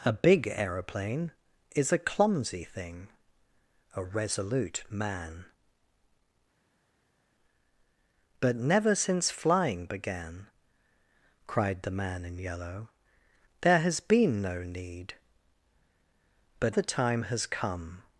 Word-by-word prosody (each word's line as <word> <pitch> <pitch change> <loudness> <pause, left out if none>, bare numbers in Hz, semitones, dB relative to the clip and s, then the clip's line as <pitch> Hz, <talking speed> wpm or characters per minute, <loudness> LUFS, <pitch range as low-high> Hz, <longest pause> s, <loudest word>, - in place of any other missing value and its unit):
A 125 - +4
big 160 - +6
aeroplane 105 - -4 0.4
is 145 +1 +2
a 175 - +5
clumsy 170 - +1
thing. 90 +3 -12 0.8
A 95 - -5
resolute 110 +5 -2
man!" 95 -5 -6 2.9
"But 125 -2 +3
never 205 - +4
since 185 -2 +3
flying 160 - +1
began" 95 -2 -8 1.0
cried 95 -1 -1
the 100 - -4
man 90 -2 -5
in 90 +1 -11
yellow. 90 +4 -9 0.7
"There 175 0 +8
has 170 -1 +1
been 215 - +4
no 90 -2 -5
need. 90 0 -11 1.4
But - - 0
the - - +1
time 120 -2 0
has 120 -2 -2
come. 90 0 -6
100 Hz, 100 wpm, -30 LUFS, 90-140 Hz, 2.9 s, There